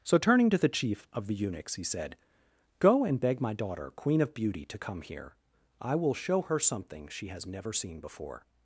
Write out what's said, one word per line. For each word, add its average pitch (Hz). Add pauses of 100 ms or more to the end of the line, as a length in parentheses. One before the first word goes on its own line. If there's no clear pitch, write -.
So -
turning 233
to 202
the 156
chief -
of 107
the 107
eunuchs 98
he 92
said, 82 (640)
"Go 247
and 147
beg 127
my 113
daughter, 87
Queen 156
of 143
Beauty, 101
to -
come 95
here. 69 (440)
I 131
will 160
show 180
her 156
something 78
she -
has 90
never 95
seen 85
before." 73 (200)